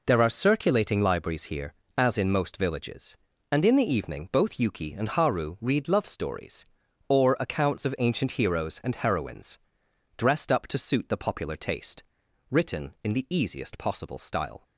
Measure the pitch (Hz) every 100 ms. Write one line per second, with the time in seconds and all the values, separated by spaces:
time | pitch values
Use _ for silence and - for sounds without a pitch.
0 | - 120 117 - 196 220 180 123 104 104
1 | 98 90 85 80 - 76 73 _ _ -
2 | 127 110 95 98 87 - 92 76 - -
3 | - - _ _ _ 143 190 269 226 117
4 | - 71 82 131 220 - 113 - 78 73
5 | 107 - 160 92 78 92 120 143 143 196
6 | - - 73 53 - - - _ _ _
7 | _ 135 131 131 127 - 143 139 143 135
8 | 120 117 131 - 104 85 80 - - -
9 | 117 90 65 53 - - _ _ _ _
10 | _ - 117 147 - 131 - 135 - 127
11 | - 107 - - 76 78 - 78 - -
12 | _ _ _ _ _ 135 170 80 69 _
13 | 107 113 - 180 101 65 - - 107 -
14 | - 65 - 82 76 55 _